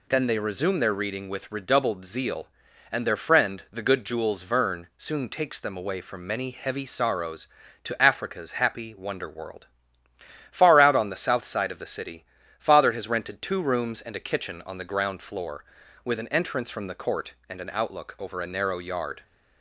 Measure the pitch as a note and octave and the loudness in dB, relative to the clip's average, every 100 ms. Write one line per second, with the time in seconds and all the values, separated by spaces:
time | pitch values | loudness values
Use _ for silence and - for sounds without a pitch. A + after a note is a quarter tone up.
0 | _ C3+ B2 A2+ G#2 G2 E3+ F#3 A#2 G2+ | _ 0 2 0 -2 0 0 2 2 2
1 | G2+ G2 F#2+ G2 - G#2+ F#2 C#3 C3 F#2+ | -4 -6 -6 -8 -6 -10 4 4 4 -2
2 | F#2 A#2 B2 E2 - _ _ - - A#2 | -4 -4 -2 -4 -8 _ _ -20 -6 -2
3 | A2+ G#2+ - D#3+ G#2 F#2+ - A2+ A2 C3+ | 0 0 6 6 6 -4 -10 -6 0 0
4 | G#2 A#2+ A2 G2 F#2 B2+ G#2+ F2 F2 _ | 0 0 0 -2 0 0 0 -4 -10 _
5 | - D3+ B2 - D3+ - A2 F#2+ F#2+ F#2+ | -6 -4 -4 -6 -6 -6 -8 -6 -4 -6
6 | - F#2 F2+ A2+ C3 A#2+ C3+ C3 C3+ - | -8 -10 -6 -4 -6 -6 -6 -6 -6 -2
7 | A#2+ F#2 E2 D#2+ - - - - - - | 0 0 -4 -8 -14 -18 -20 -16 -10 6
8 | C3+ - A2 F#2+ E2 - B2+ - A2+ G#2 | 6 6 -8 -10 -10 0 -2 -2 -12 -8
9 | F#2+ F#2+ E2+ D#2 D#2 - - _ _ _ | -8 -6 -8 -10 -12 -12 -20 _ _ _
10 | _ _ - - - - F3+ D3+ C#3+ C3+ | _ _ -20 -20 -20 6 10 12 10 6
11 | G#2 F#2+ - B2 - A2 G2 F2 - - | 0 -2 0 0 0 -2 -2 -4 -8 -8
12 | F2 E2 _ _ _ _ - D3+ C3 A#2 | -8 -12 _ _ _ _ 6 6 6 0
13 | G#2 A#2 - G#2 - F#3+ D3+ B2 A#2 A2+ | -2 -2 -4 -12 -4 -2 0 0 0 -6
14 | A#2 G2+ - D3+ - E2+ - F#2 F#2 G2 | -8 -10 -4 -4 -4 -10 -10 -10 -4 0
15 | G2 F#2 - G2+ E2+ D2 - - - - | 0 -2 -8 -6 -6 -8 -14 -20 -20 -12
16 | - A2+ A2+ D3+ F3 C3+ A#2 - G2 F2+ | -4 -4 -2 -2 -2 -4 -6 -8 -8 -4
17 | - F2+ - - _ F#2 F2+ G2 A2+ F2+ | -4 -4 -6 -18 _ -10 -6 -4 -4 -6
18 | - - F#2+ F2+ F2 F#2 G2 F2+ F2 F2+ | -12 -10 -8 -6 -6 -2 -2 -2 -4 -6
19 | D2+ C#2 _ _ _ _ | -6 -8 _ _ _ _